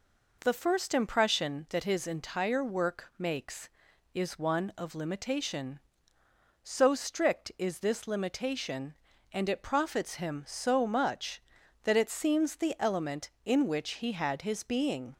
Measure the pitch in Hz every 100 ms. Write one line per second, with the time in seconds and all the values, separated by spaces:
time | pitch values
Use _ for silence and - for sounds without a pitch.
0 | _ _ _ _ 247 240 339 370 - 277
1 | 214 - 220 - 151 143 160 175 185 185
2 | 170 165 - 185 196 254 262 185 175 -
3 | - - 180 147 - - - _ _ _
4 | _ 175 180 - 156 165 190 - 170 160
5 | 156 196 - 277 - 156 131 143 _ _
6 | _ _ _ _ _ _ - - 269 277
7 | - - 330 165 - - 185 165 202 226
8 | - 208 185 - 262 269 - 135 139 -
9 | _ _ _ 196 196 196 - 277 311 233
10 | - - 175 147 143 - 247 262 226 226
11 | 247 120 - - _ - - _ - 220
12 | 220 - 311 302 311 - 320 - 220 190
13 | 147 147 - _ - 269 233 151 - -
14 | 233 185 147 139 202 214 - 240 285 147
15 | 123